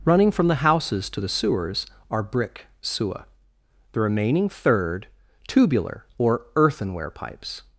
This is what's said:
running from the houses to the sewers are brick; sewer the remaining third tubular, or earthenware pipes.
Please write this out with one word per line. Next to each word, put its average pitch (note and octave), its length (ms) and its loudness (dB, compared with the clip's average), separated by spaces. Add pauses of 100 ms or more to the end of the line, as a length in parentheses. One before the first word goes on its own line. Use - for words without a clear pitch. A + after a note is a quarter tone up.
running F#3+ 280 4
from F3 160 0
the E3+ 80 2
houses C#3+ 540 0
to - 120 -6
the F#2+ 80 -4
sewers F#2+ 580 -4 (240)
are A2 120 -2
brick; G#2+ 440 -6 (140)
sewer - 460 -6 (640)
the A#2 80 -2
remaining A2 480 2
third G2 600 -2 (400)
tubular, D3+ 580 2 (100)
or A#2 300 0 (100)
earthenware G2 540 0
pipes. - 520 -14 (160)